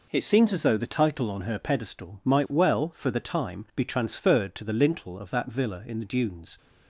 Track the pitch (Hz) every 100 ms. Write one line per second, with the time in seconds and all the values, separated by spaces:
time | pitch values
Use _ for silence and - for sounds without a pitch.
0 | _ 143 - 214 226 175 135 107 113 -
1 | 156 143 113 98 95 107 - 135 107 -
2 | 87 98 127 139 139 143 180 110 165 -
3 | 127 117 - 170 107 90 110 - 123 131
4 | 113 - 196 135 98 - 107 110 147 160
5 | 92 90 101 123 123 113 120 90 117 113
6 | 107 127 113 87 82 - _ _